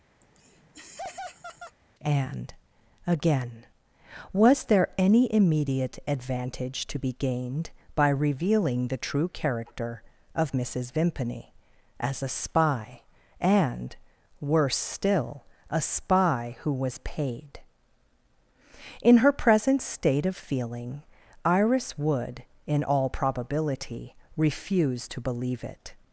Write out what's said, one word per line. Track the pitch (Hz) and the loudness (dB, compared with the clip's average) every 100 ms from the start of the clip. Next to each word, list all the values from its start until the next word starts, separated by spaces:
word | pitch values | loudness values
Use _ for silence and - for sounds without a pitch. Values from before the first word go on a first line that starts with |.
| _ _ _ _ _ _ _ - - - 762 - 740 - 698 - 698 _ _ _ | _ _ _ _ _ _ _ -20 -20 -14 -14 -10 -14 -14 -18 -18 -20 _ _ _
And, | 147 143 131 127 120 - _ _ _ _ - | -2 -2 -2 -8 -12 -18 _ _ _ _ -2
again, | 165 165 139 120 113 - _ _ _ - - - | 0 2 0 -2 -12 -20 _ _ _ -20 -20 -6
was | 190 226 277 - | 4 6 4 4
there | 202 - - | 2 4 2
any | 190 226 254 | 4 6 4
immediate | 214 185 156 135 131 131 - - | 4 4 4 2 0 -2 -6 -4
advantage | 139 127 123 123 - 131 131 - | -4 -2 -4 -4 -6 -8 -6 -6
to | 131 | -4
be | 131 | -4
gained | 123 131 123 123 139 165 - - - | -2 -2 -2 -4 -4 -6 -12 -8 0
by | 147 | 2
revealing | 139 147 135 180 220 165 123 123 | 2 0 0 0 2 2 0 -2
the | 131 | -4
true | - 143 175 | -4 -2 -2
character | - 147 117 117 - 117 117 - _ _ - | -2 -2 -2 -6 -6 -6 -8 -16 _ _ -4
of | 160 | -2
Missus | 131 123 131 123 | -2 -4 -6 -4
Vimpany, | 156 170 - 117 120 - - _ _ _ - | 0 0 0 -6 -6 -14 -20 _ _ _ -6
as | 131 131 | -4 -4
a | 135 | -6
spy, | - - 165 160 127 110 127 _ _ _ - | -6 -2 2 2 0 -6 -18 _ _ _ -2
and, | 185 208 143 123 123 - - _ _ - | 2 4 2 -2 -10 -12 -20 _ _ -10
worse | 143 160 139 - | 0 2 2 0
still, | - - 196 190 123 135 - _ - | -6 -4 0 0 0 -10 -18 _ -4
a | 160 | -4
spy | - - - 190 180 123 120 117 | -4 -8 2 2 4 0 -4 -6
who | 156 | -4
was | 131 131 - | -2 -4 -4
paid? | - - 143 117 147 - - _ _ _ _ _ _ _ _ _ _ - - - | -8 -4 -4 -6 -12 -20 -20 _ _ _ _ _ _ _ _ _ _ -20 -20 0
In | 233 240 | 6 8
her | 269 | 6
present | 277 - 214 262 269 | 4 4 4 4 0
state | - - 156 135 180 | -2 -2 2 2 0
of | 190 | -6
feeling, | - 131 117 120 120 143 - - - - | -6 -4 -4 -8 -10 -12 -16 -20 -20 -4
Iris | 165 180 220 254 - - | 2 4 4 2 -2 -2
would, | 147 135 117 127 - - - | 0 0 -2 -10 -16 -18 0
in | 147 | 0
all | - 139 131 | 2 2 0
probability, | - 135 131 120 147 156 131 - 117 120 - _ - | 0 -2 -2 -4 -2 -2 -4 -6 -10 -12 -18 _ 0
refuse | 156 - - 190 147 123 - | 0 0 -2 2 2 0 -6
to | - | -6
believe | 127 120 127 123 | -4 -4 -4 -4
it. | 123 - - - _ | -8 -12 -18 -20 _